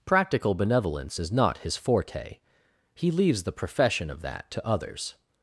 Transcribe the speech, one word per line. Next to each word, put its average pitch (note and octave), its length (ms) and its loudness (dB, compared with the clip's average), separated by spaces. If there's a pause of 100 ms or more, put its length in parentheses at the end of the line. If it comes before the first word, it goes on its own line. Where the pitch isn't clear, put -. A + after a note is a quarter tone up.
Practical F3+ 480 2
benevolence F#2 640 0
is E2+ 120 -4
not A2 280 2
his - 180 -6
forte. F2 640 -2 (540)
He E3+ 180 0
leaves D#3+ 320 2
the F#2+ 80 -2
profession F#2+ 580 0
of C#2+ 140 -10
that C2 300 -8
to - 160 -6
others. - 480 -4 (280)